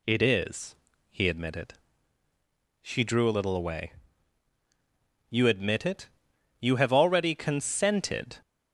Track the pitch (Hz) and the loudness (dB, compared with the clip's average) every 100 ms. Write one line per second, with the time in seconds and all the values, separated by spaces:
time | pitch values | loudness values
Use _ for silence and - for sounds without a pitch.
0 | - 110 120 110 - - - - _ _ | 0 2 4 2 -2 -10 -14 -18 _ _
1 | _ - 92 82 82 82 - - _ _ | _ 0 0 0 -6 -8 -12 -18 _ _
2 | _ _ _ _ _ _ _ _ - - | _ _ _ _ _ _ _ _ -6 -2
3 | 117 117 117 104 98 92 85 80 82 - | 0 2 2 0 -2 -4 -4 -8 -10 -18
4 | _ _ _ _ _ _ _ _ _ _ | _ _ _ _ _ _ _ _ _ _
5 | _ _ _ 120 123 98 98 107 175 190 | _ _ _ 2 2 2 -2 -2 -2 -6
6 | - _ _ _ _ _ 120 123 127 131 | -14 _ _ _ _ _ -2 2 4 6
7 | 160 180 165 156 - 143 - - 202 208 | 6 4 0 -4 -4 -4 -4 -2 0 0
8 | - - - - _ _ _ | -2 -6 -8 -18 _ _ _